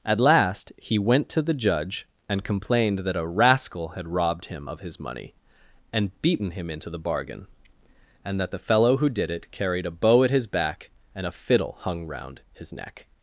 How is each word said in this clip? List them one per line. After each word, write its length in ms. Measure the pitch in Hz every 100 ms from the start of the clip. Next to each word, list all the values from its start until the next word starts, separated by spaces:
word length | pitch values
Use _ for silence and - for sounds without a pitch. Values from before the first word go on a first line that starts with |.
At 160 | - 107
last 540 | 131 160 95 98 - -
he 200 | - 107
went 320 | 101 131 -
to 120 | -
the 120 | 151
judge, 540 | 147 104 80 85 - - _ -
and 180 | 98
complained 540 | - 101 - 120 110 95
that 180 | 92 87
a 100 | 82
rascal 640 | 90 120 131 - 90 80
had 180 | - 82
robbed 380 | 87 85 85
him 240 | - 78 71
of 140 | 76
his 180 | 87 -
money, 360 | 62 62 50 _ _ _ _ _ _
and 300 | 110 101 _
beaten 300 | 170 180 98
him 200 | 90 85
into 180 | 78 87
the 100 | 82
bargain; 480 | 82 76 65 52 101 - _ _ _ _ _ _
and 140 | 98 98
that 120 | 92
the 120 | 87
fellow 360 | - 110 117 131
who 100 | 147
did 200 | 107 82
it 220 | 85 -
carried 360 | - 95 90 87
a 40 |
bow 320 | 82 110 123
at 80 | 131
his 160 | 139 113
back 440 | 90 78 78 - _ _
and 140 | 98 90
a 60 |
fiddle 460 | - - 120 87 -
hung 240 | 98 85
round 340 | 80 69 69 65 _
his 180 | - 90
neck. 360 | - - - - _